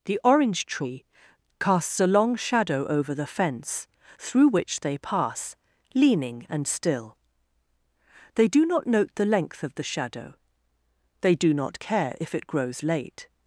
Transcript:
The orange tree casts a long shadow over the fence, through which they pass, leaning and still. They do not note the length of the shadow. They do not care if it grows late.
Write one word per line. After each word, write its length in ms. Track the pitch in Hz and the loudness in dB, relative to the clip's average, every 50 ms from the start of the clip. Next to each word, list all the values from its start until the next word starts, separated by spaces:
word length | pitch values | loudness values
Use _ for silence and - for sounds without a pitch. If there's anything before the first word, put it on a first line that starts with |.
| _ | _
The 140 | - 208 - - | -4 -4 2 4
orange 420 | 247 269 302 285 226 185 - - | 4 6 6 4 2 0 -4 -6
tree 400 | - - - 147 123 131 131 _ _ _ _ - _ _ _ _ _ _ _ | -8 -6 -6 -6 -6 -8 -12 _ _ _ _ -20 _ _ _ _ _ _ _
casts 400 | - 202 190 175 - - - - | 2 2 2 2 2 -2 0 2
a 80 | 190 | 2
long 280 | 180 190 202 220 240 247 | 4 6 4 4 4 0
shadow 520 | 220 - - 247 233 208 165 147 135 139 | -2 -4 -2 0 0 0 0 -2 -2 -2
over 260 | - 151 147 143 143 143 | 0 0 0 0 -2 -4
the 140 | 139 147 | -6 -6
fence, 600 | - - - 190 156 127 117 - - - - - _ _ _ _ - - | -6 -2 0 0 0 0 -4 -8 -8 -8 -8 -10 _ _ _ _ -20 -20
through 320 | _ - - - 247 285 294 | _ -16 -2 4 4 4 6
which 320 | 220 175 - - - - | 4 2 -2 -2 -8 -6
they 160 | - 151 143 139 | -4 -6 -6 -6
pass, 580 | - - 214 185 143 113 - - - - - _ _ _ _ _ _ _ _ | -6 -4 -2 -2 -2 -2 -4 -8 -12 -12 -14 _ _ _ _ _ _ _ _
leaning 520 | 254 294 285 233 160 131 120 120 117 - - | 4 4 6 4 4 0 -4 -8 -12 -10 -6
and 180 | - 151 143 | -6 -4 -4
still. 500 | - - - - 175 143 120 113 113 _ _ _ _ _ _ _ _ _ _ _ _ _ _ _ _ _ _ _ _ _ - - - _ | -4 -6 -2 -2 -2 -2 -2 -6 -12 _ _ _ _ _ _ _ _ _ _ _ _ _ _ _ _ _ _ _ _ _ -20 -20 -6 _
They 120 | - 226 | 2 2
do 180 | 202 - 285 320 | 4 4 4 4
not 220 | 330 359 320 - | 4 0 -2 0
note 280 | - 233 214 202 - _ | 2 2 2 0 0 _
the 80 | - 202 | -2 0
length 380 | 208 220 196 156 - - - | 2 2 0 0 -4 -8 -10
of 120 | - 135 _ | -10 -10 _
the 80 | - | -10
shadow. 520 | 147 - - 160 131 117 - 120 117 135 139 _ _ _ _ _ _ _ _ _ _ _ _ _ _ _ _ _ | -10 -8 -6 -6 -8 -8 -10 -14 -14 -16 -20 _ _ _ _ _ _ _ _ _ _ _ _ _ _ _ _ _
They 140 | - 185 180 | 2 2 2
do 180 | - - 165 | 4 4 4
not 280 | 147 143 135 - - - | 4 2 -2 -4 -6 -12
care 360 | - - 208 208 156 123 - - | -6 -2 -2 0 0 -2 -4 -8
if 160 | 165 - - | -8 -6 -6
it 100 | 156 - | -8 -8
grows 380 | - - 147 127 123 123 - - | -4 -4 -2 -2 -2 -6 -6 -2
late. 440 | 156 165 151 - - _ - - _ _ _ _ | -2 -2 -2 -4 -8 _ -20 -20 _ _ _ _